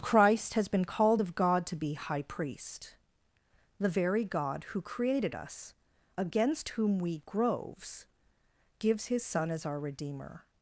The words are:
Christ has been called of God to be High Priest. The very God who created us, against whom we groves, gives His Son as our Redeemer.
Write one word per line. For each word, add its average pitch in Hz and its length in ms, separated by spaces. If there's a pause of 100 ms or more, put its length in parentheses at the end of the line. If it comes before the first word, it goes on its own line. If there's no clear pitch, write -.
Christ 214 540
has 208 120
been 185 180
called 220 360
of 175 160
God 180 300
to - 100
be 151 180
High 147 280
Priest. - 760 (840)
The 202 80
very 185 340
God 147 460
who 190 120
created 247 540
us, - 380 (420)
against 220 540
whom 208 300
we 170 260
groves, - 800 (760)
gives 214 280
His 247 160
Son 165 260
as 160 160
our 147 140
Redeemer. 143 680 (140)